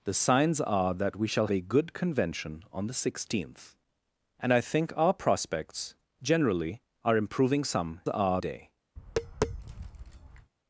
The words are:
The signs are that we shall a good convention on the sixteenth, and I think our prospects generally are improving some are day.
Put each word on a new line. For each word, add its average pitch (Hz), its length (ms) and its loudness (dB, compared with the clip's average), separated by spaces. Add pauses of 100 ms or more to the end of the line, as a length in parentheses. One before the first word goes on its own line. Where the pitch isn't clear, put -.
The 98 120 -2
signs 143 440 4
are 92 360 2
that 98 200 0
we 107 120 0
shall 107 220 2
a 98 100 2
good 120 320 2
convention 87 800 -2
on 95 140 -4
the 123 80 -6
sixteenth, - 800 -6 (640)
and 123 160 -2
I 120 60 2
think 156 360 -2
our 165 160 2
prospects - 840 -4 (260)
generally 113 600 0 (220)
are 113 120 4
improving 131 480 2
some 82 420 -4
are 92 360 2
day. 85 360 -6 (2000)